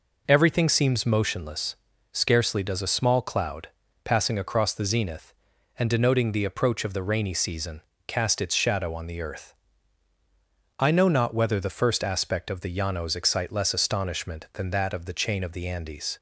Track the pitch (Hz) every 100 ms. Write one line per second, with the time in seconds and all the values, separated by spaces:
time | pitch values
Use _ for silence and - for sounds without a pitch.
0 | _ _ - 143 160 - 165 - 139 120
1 | 120 110 107 95 78 76 - - _ _
2 | _ - - 120 113 107 95 95 95 -
3 | 123 127 - - 80 76 - _ _ _
4 | - 113 - 107 95 113 107 - 101 117
5 | 95 80 - _ _ _ _ - 120 117
6 | 123 131 117 104 98 - 127 117 104 95
7 | 92 110 101 87 - 82 82 78 _ _
8 | - - 110 - 92 - - 101 87 82
9 | 82 85 80 69 - _ _ _ _ _
10 | _ _ _ _ _ _ _ - 139 170
11 | 190 143 120 113 113 104 92 - 120 -
12 | 101 92 - 90 - 92 92 90 98 92
13 | 85 87 - 95 90 101 95 - - 104
14 | 95 82 - 80 - - 95 98 95 90
15 | 85 87 - 101 90 90 90 87 80 73
16 | - -